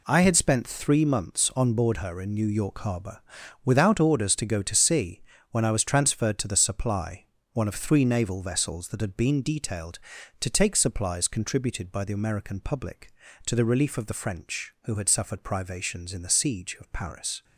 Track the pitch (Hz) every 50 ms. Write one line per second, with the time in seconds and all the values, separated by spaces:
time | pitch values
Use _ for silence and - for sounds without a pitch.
0 | _ - 131 170 180 190 175 - - - 139 120 110 - - - - - 147 151
1 | 156 147 135 110 82 - _ - - - - 131 127 123 110 113 120 117 110 -
2 | 101 92 85 90 95 101 104 107 107 107 104 107 101 95 - - - 110 92 87
3 | 92 98 - - _ - - - - - - _ - 127 127 127 160 208 220 -
4 | 160 160 156 120 104 95 - - 120 107 113 104 98 - 101 - - - 165 151
5 | 98 85 92 - - - - _ _ _ - 113 113 110 110 110 - - - 143
6 | 143 - - - 117 107 104 - - 101 101 - - - 95 - - 120 104 95
7 | 80 82 92 - _ _ _ _ _ _ _ 117 110 104 - - - - 156 147
8 | 131 123 120 120 117 95 92 95 90 92 87 - - - 78 85 87 - - 101
9 | 110 87 - - 117 131 147 143 123 151 156 151 - - 98 85 80 85 - -
10 | - - - - - - _ _ - - - - 196 214 - - - - - -
11 | 104 90 87 87 - - - 113 107 - - 135 123 123 - - 95 90 - 101
12 | 101 95 104 101 107 110 107 101 - - 98 95 _ - 151 131 - 87 - _
13 | - - _ _ - - - - - - 123 117 120 113 123 127 147 143 - 127
14 | 110 - 107 - - - 95 82 - - - - - - _ _ _ - 107 101
15 | 101 - - - 104 - - 90 _ - 104 95 92 90 92 90 - - - 87
16 | 87 90 98 87 87 90 - - - 151 117 90 90 - - - - _ - -
17 | 104 82 67 - - - - - _ _ _